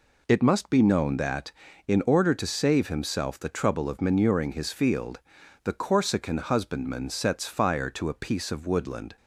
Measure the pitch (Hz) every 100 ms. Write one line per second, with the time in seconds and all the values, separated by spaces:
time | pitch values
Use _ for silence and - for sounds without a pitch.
0 | _ _ - 117 123 202 - 139 107 92
1 | 73 67 69 69 - _ - - - 101
2 | 120 160 180 135 90 - 139 147 - 78
3 | 73 - 67 - 80 - 113 80 73 69
4 | 92 95 110 90 73 78 73 - 135 71
5 | 60 64 _ - - _ - - - 196
6 | - 101 - 82 - 120 95 76 65 64
7 | 67 - 107 87 - - 101 78 67 -
8 | 80 - - 95 - 80 82 90 67 60
9 | 55 -